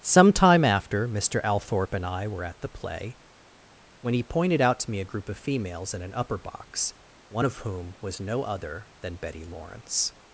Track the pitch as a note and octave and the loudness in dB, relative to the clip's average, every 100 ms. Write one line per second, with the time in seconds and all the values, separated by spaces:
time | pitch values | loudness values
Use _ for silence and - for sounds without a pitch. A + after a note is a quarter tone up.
0 | - F#3 G3 G3+ F#3 F3 C#3 G2 - G2+ | 6 8 10 8 8 8 6 2 0 -2
1 | A#2+ G#2 - A2+ A2 G2+ - G2+ F#2+ G2 | -2 -2 -2 -2 0 -2 0 -2 0 -2
2 | F2+ F#2 G#2 G2 F2 E2 - - F2+ E2 | -4 -4 -6 -6 -8 -8 -12 -10 -10 -8
3 | A2 - - - - - - - - - | -10 -14 -20 -20 -20 -20 -20 -20 -20 -8
4 | A#2+ B2 A#2 E3 F3+ D#3 B2 B2+ - G2+ | 0 0 0 0 2 4 4 2 -2 -4
5 | F#2+ G#2+ - G2+ - C#3 F#2+ E2+ F#2 F#2 | -4 -6 -8 -6 -2 -2 -4 -6 -8 -8
6 | F2+ A2+ A#2+ F#2+ - - - - - - | -6 -6 -4 -6 -8 -14 -12 -6 -6 -8
7 | - - - G#2+ B2 - A2+ F#2 F2 F2+ | -20 -20 -8 -2 -2 -2 -8 -8 -10 -8
8 | G2+ - G2 A#2+ G#2+ F#2+ D#2 E2 - - | -10 -6 -4 -4 -4 -6 -8 -10 -14 -12
9 | F#2 F2 E2 D#2+ E2 E2+ D#2+ - - - | -10 -8 -10 -10 -12 -14 -14 -16 -8 -4
10 | - - - | -4 -8 -20